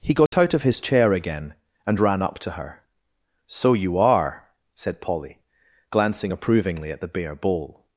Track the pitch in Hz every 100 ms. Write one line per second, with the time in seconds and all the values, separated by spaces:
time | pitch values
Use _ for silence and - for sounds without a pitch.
0 | - 151 151 - 175 156 135 113 - 127
1 | 113 95 85 76 76 - _ _ - 104
2 | 104 95 95 - - 87 67 - _ _
3 | _ _ _ _ _ - 127 117 92 87
4 | 117 110 71 - _ _ _ - 98 85
5 | - 85 69 - _ _ _ _ _ 110
6 | 104 104 101 92 - 113 95 82 78 76
7 | 85 95 80 73 98 87 69 - _